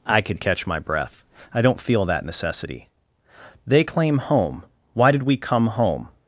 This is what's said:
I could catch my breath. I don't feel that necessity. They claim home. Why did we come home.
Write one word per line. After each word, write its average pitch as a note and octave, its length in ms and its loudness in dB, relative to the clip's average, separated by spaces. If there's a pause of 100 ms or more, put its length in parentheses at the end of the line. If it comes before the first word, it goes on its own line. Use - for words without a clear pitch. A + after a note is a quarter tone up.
I A2 160 4
could G2+ 180 -4
catch - 280 -2
my D#2+ 120 -4
breath. D#2 440 -6 (300)
I A#2 80 0
don't B2 200 2
feel G#2+ 240 2
that F2 200 -2
necessity. E2 640 -6 (760)
They C#3+ 180 4
claim D#3+ 380 0
home. F#2 440 -2 (300)
Why B2 180 6
did C#3 120 0
we C3 140 2
come A#2 300 2
home. G#2 420 0 (180)